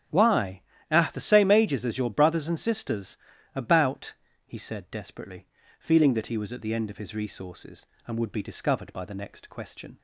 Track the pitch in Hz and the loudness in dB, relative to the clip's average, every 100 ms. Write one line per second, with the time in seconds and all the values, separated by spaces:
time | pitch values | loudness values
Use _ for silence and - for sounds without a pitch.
0 | _ 156 233 170 98 95 _ _ _ 156 | _ 2 4 2 -2 -8 _ _ _ 2
1 | 165 - - 208 190 214 208 131 120 113 | 2 -4 4 6 8 6 6 0 -2 -2
2 | 120 107 151 160 147 170 226 220 - 104 | -2 4 4 4 -2 -2 -2 -2 -2 -4
3 | 95 - _ _ _ 131 120 165 139 - | -4 -18 _ _ _ -8 2 4 4 -2
4 | - - _ _ _ 110 - 107 92 107 | -14 -16 _ _ _ -8 -6 -8 -8 -10
5 | 95 - - 92 _ _ _ _ - 165 | -10 -12 -12 -14 _ _ _ _ 2 6
6 | 147 113 - 113 104 120 110 113 107 101 | 6 4 -2 -4 -4 -6 -4 -2 -4 -6
7 | 101 107 107 - 92 87 - 92 - _ | -8 -6 -6 -8 -12 -10 -14 -16 -20 _
8 | - 113 113 110 - - - 131 87 92 | -6 -4 -2 -4 -6 -4 0 0 -2 -10
9 | 90 98 98 - - - 104 - 107 131 | -8 -8 -10 -12 -16 -12 -12 -12 -16 -16